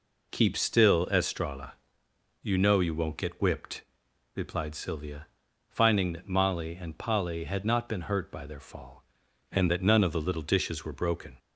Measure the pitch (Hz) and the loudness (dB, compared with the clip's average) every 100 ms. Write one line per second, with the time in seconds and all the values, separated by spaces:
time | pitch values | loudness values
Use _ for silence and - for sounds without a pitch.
0 | _ _ _ - 107 - - - 110 85 | _ _ _ 2 2 2 0 6 6 6
1 | 87 98 - - 78 69 62 - _ _ | 4 2 0 -4 -6 -6 -12 -16 _ _
2 | _ _ _ _ 110 92 101 101 87 80 | _ _ _ _ -2 2 4 4 2 0
3 | 80 76 87 - 95 78 - - _ _ | -2 -2 -6 0 0 0 -6 -16 _ _
4 | _ _ _ - 87 87 78 76 - 78 | _ _ _ -8 -4 -4 -4 -6 -6 -6
5 | 73 73 - _ _ _ _ - 113 104 | -8 -10 -14 _ _ _ _ 2 4 4
6 | 92 82 - 95 95 87 82 87 87 78 | 0 -4 -2 0 2 0 -6 -6 -10 -8
7 | - 107 90 85 78 95 101 117 - 104 | -2 -2 -2 -4 -4 -4 0 0 -2 -8
8 | 80 98 85 78 71 71 - 76 73 67 | -2 -4 -4 -10 -10 -12 -12 -14 -16 -20
9 | _ _ _ _ _ 98 90 90 92 110 | _ _ _ _ _ 0 2 2 4 4
10 | 90 80 80 82 78 95 - 80 78 71 | 4 2 -2 -4 0 0 0 -6 -8 -4
11 | 87 85 - 65 _ | -2 -2 -8 -18 _